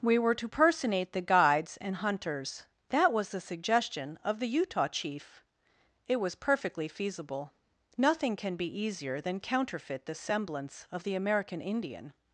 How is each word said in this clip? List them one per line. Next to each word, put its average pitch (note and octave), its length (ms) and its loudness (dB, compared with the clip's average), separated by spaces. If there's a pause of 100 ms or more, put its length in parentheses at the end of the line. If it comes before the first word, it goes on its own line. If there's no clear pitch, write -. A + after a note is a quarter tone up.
We A#3 160 4
were A#3 180 4
to A#3 120 -6
personate A#3 640 4
the F#3 100 -2
guides E3 560 6
and F#3+ 180 -4
hunters. E3+ 680 -4 (220)
That D#4+ 240 4
was G#3+ 180 0
the F#3 120 -6
suggestion E3+ 800 -2
of G#3+ 160 -2
the B3 80 -2
Utah A#3 400 0
chief! - 560 -8 (640)
It B3 140 2
was F#3 140 -2
perfectly E3+ 520 0
feasible. D3 640 -6 (460)
Nothing C4+ 400 2
can F#3 180 -2
be F3 100 -4
easier E3+ 540 -4
than F#3 220 -4
counterfeit B3 640 -4
the D#3+ 80 -6
semblance D#3 760 -4
of F3+ 140 -8
the G3 120 -2
American F#3+ 440 0
Indian. C#3 540 -6 (200)